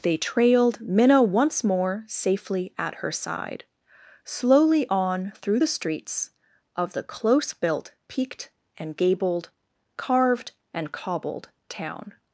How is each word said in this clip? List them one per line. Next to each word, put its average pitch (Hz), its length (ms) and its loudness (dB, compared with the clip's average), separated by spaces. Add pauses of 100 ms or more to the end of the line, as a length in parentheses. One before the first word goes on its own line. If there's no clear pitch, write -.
They 165 160 2
trailed, 240 640 2
Minna 247 400 6
once 233 420 2
more 190 440 -2
safely 185 720 -4
at 165 180 -6
her - 160 -6
side, - 540 -8 (600)
slowly 302 640 4
on 185 460 -2
through 208 240 -2
the 294 100 2
streets - 640 -6 (440)
of 180 180 -4
the - 100 -4
close - 500 0
built - 380 -2 (160)
peaked - 420 -6 (280)
and 156 180 -8
gabled, 180 540 0 (480)
carved 254 540 0 (220)
and 160 180 -6
cobbled - 580 -6 (180)
town. - 460 -12 (200)